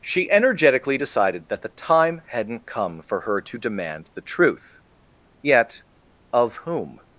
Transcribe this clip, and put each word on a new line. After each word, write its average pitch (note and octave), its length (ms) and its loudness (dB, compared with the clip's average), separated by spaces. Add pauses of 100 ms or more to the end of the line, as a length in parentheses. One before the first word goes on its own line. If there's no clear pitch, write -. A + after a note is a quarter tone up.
She - 300 -2
energetically D#3 640 4
decided F#2+ 540 0
that G#2 120 -6
the - 80 -10
time D#3+ 580 0
hadn't A2+ 380 -8
come F2 360 -6
for F#2 220 -6
her G2+ 200 -2
to - 160 -12
demand E2+ 560 -8
the - 80 -14
truth. - 580 -2 (640)
Yet, C3 400 2 (520)
of A#2+ 240 0
whom? G#2 420 -8 (200)